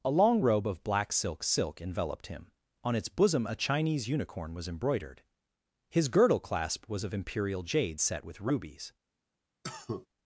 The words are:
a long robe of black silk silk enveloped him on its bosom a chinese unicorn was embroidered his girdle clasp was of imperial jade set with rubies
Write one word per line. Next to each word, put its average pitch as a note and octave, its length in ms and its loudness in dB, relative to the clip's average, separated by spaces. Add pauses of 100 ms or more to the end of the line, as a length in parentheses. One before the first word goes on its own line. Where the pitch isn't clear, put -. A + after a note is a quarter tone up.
a A2+ 60 0
long G#3 320 6
robe G#2+ 260 4
of F#2+ 160 -4
black G#2 300 0
silk - 320 -2
silk E2 380 0
enveloped F2 460 -4
him - 260 -12 (300)
on A#2+ 120 0
its G#2+ 140 -2
bosom D#3+ 360 2
a G#2 80 -6
chinese D3 540 0
unicorn F2+ 460 -4
was E2+ 120 -6
embroidered E2+ 580 -4 (680)
his D#3+ 180 2
girdle E3+ 320 6
clasp - 480 -4
was G#2 160 -4
of F#2+ 100 -4
imperial G2 500 -2
jade E2+ 360 -2
set - 260 -2
with - 200 -12
rubies G2+ 500 -4 (1300)